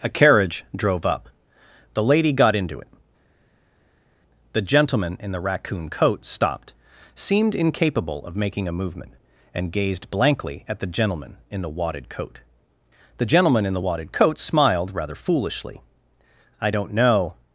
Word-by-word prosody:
A - - -1
carriage 105 - +5
drove 95 -5 -1
up; - - -2 0.6
the 110 - 0
lady 150 +5 +4
got 120 -5 +5
into 90 -7 -4
it. - - -15 1.6
The 110 - +1
gentleman 110 - +2
in 100 -1 -7
the 90 - -5
raccoon 95 -2 -5
coat - - 0
stopped, - - -1 0.4
seemed 210 +2 +3
incapable 155 - -1
of 85 - -12
making 100 -2 -3
a 85 - -5
movement 90 -1 -7 0.4
and 90 -1 -4
gazed 95 -1 -3
blankly 125 - 0
at - - -6
the - - -4
gentleman 90 - -3
in 100 -2 -7
the 85 - -6
wadded 80 -4 -6
coat. - - -10 0.8
The 120 - +1
gentleman 130 - +4
in 95 - -2
the 90 - -2
wadded 85 -3 -5
coat 155 - +3
smiled 95 - +2
rather 75 -4 -5
foolishly. 70 - -3 0.8
"I 105 - 0
don't 105 -1 -3
know..." 105 -6 +3
100 Hz, 150 wpm, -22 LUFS, 85-125 Hz, 1.6 s, carriage